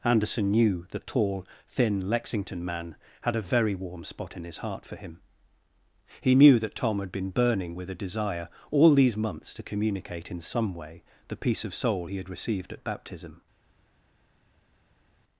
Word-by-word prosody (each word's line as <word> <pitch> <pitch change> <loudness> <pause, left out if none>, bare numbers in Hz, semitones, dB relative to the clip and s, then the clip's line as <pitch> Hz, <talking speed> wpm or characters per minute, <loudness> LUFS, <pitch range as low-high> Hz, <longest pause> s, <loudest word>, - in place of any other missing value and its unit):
Anderson 110 -3 +2
knew 100 -5 +3
the - - -6
tall, 100 -6 -1 0.2
thin, 100 -6 0
Lexington 105 -6 -2
man 85 -2 -6 0.3
had 120 - 0
a 115 - 0
very 110 +1 +2
warm 90 -2 -9
spot - - -9
in 85 -2 -9
his 85 -2 -9
heart - - -6
for - - -10
him. 85 0 -13 1.0
He 130 0 +4
knew 135 -2 +11
that 110 -2 -5
Tom 110 -4 0
had 95 -2 -6
been 95 0 -4
burning 95 -5 +1
with 90 +1 -8
a 95 - -5
desire 95 -3 -4 0.2
all 155 +2 +8
these 130 -6 +5
months 110 -2 -4
to - - -10
communicate 100 -5 -4
in 90 - -6
some 110 +4 -1
way 80 0 -13 0.3
the - - -5
peace - - -1
of - - -6
soul 85 -2 -1
he 95 +3 -6
had 95 0 -8
received 95 +1 -4
at - - -15
baptism. - - -9
100 Hz, 170 wpm, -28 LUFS, 90-115 Hz, 1.0 s, knew